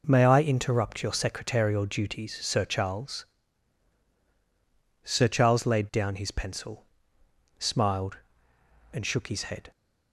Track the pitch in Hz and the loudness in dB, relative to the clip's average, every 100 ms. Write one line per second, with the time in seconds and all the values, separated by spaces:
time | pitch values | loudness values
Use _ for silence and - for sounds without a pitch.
0 | - 131 127 135 156 127 - 120 104 - | 4 6 8 6 4 0 0 0 -2 -4
1 | 110 - 117 - - 120 107 104 101 - | -6 -2 -4 -4 -2 2 2 0 -2 -4
2 | 101 - 110 - - - 92 - 95 98 | -4 -6 -10 -8 -2 -2 0 -2 -2 -4
3 | 139 - - _ _ _ _ _ _ _ | -8 -12 -14 _ _ _ _ _ _ _
4 | _ _ _ _ _ _ _ _ _ _ | _ _ _ _ _ _ _ _ _ _
5 | - - 120 - 117 117 123 110 104 113 | -8 2 2 4 4 4 2 0 0 -2
6 | 98 95 101 - 95 87 113 107 _ _ | -2 -4 -6 -4 -6 -8 -12 -14 _ _
7 | _ _ _ _ _ _ - - 101 95 | _ _ _ _ _ _ -2 2 2 2
8 | 95 - _ _ _ _ _ _ _ - | -4 -8 _ _ _ _ _ _ _ -8
9 | 101 120 - 104 - 101 - _ _ _ | -2 -4 -4 -8 -6 -10 -12 _ _ _
10 | _ | _